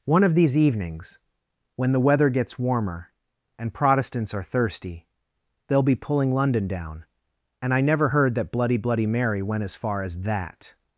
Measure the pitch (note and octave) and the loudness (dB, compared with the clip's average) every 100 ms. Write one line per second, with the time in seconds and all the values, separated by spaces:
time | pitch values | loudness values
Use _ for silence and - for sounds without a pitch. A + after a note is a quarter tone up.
0 | - E3 G3 E3 D#3+ C#3 D3+ A2 F2 D#2+ | 2 4 4 4 4 4 2 2 -6 -8
1 | - - _ _ _ _ _ - B2+ C3 | -14 -20 _ _ _ _ _ -4 0 2
2 | C3 C#3+ C#3+ B2+ A#2 - B2 B2 G2+ E2+ | 4 4 4 2 -4 -4 -2 0 -2 -6
3 | F2 _ _ _ _ - A#2 - C#3+ C3+ | -14 _ _ _ _ -10 -10 0 2 2
4 | B2 B2 A2 G#2 F2+ B2+ A2+ - F#2 E2 | 0 -4 -4 -6 -2 0 0 -2 -10 -12
5 | _ _ _ _ _ _ _ C#3 C3+ B2+ | _ _ _ _ _ _ _ 2 2 0
6 | - D3 C3+ C3 C#3 A#2 F#2+ F2+ D#2+ D#2 | 0 0 2 2 2 0 -2 -6 -8 -12
7 | - _ _ _ _ _ B2+ C3 C#3 D3+ | -16 _ _ _ _ _ -2 0 2 2
8 | C#3+ D3 C3+ A#2+ F2 A#2+ A#2+ A#2+ A#2 A2+ | 2 2 2 0 -2 -2 0 0 0 0
9 | G#2+ A#2 A#2+ G2+ G2 A2 G2+ - A2 G2+ | 0 0 -2 -2 -4 -4 -4 -6 -6 -4
10 | F#2+ F2 G2+ G#2 F2 - - _ _ | -6 -6 -4 -4 -6 -14 -20 _ _